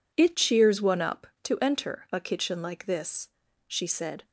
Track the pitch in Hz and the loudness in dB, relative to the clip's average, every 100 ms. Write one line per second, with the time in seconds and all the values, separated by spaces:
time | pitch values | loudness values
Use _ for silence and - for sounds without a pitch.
0 | _ - 339 - - 226 220 202 196 180 | _ 2 2 4 2 6 6 6 0 0
1 | 165 - - _ - 247 269 285 - - | -2 -6 -12 _ -6 0 0 0 -6 -12
2 | - 180 - 175 - 175 175 175 202 170 | -8 -10 -6 -6 -4 -6 -6 -10 -6 -6
3 | 151 - - _ _ _ _ - 175 - | -6 -12 -16 _ _ _ _ -8 -6 -6
4 | 165 151 _ | -6 -10 _